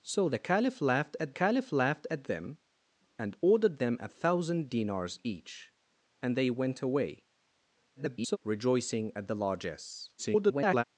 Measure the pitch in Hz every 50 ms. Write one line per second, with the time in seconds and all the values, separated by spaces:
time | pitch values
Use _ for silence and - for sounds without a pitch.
0 | _ - - 214 190 156 127 110 - - 180 208 240 262 254 - 151 131 123 135
1 | 147 - - - 156 135 - - 175 202 240 269 254 - 156 135 127 135 151 -
2 | - - 165 143 131 - 98 80 85 110 147 _ _ _ _ _ _ _ _ _
3 | _ _ _ - 113 101 95 _ - 180 214 226 220 208 156 131 127 120 120 120
4 | - 107 - - - 170 180 175 175 156 170 170 156 123 120 117 110 104 101 95
5 | 90 87 - - - 120 101 80 _ - - - - - _ _ _ _ _ _
6 | _ _ _ _ - 123 123 131 135 127 120 123 131 131 127 - 139 127 131 143
7 | 117 80 - - _ _ _ _ _ _ _ _ _ _ _ _ _ _ _ 135
8 | 139 151 123 - 117 - 214 - _ 107 107 104 117 127 127 127 120 - - 113
9 | 110 107 - 104 101 98 113 104 104 98 95 90 98 90 76 - - - - -
10 | - - _ - - 117 107 214 196 208 131 139 - 196 160 120 120 _ _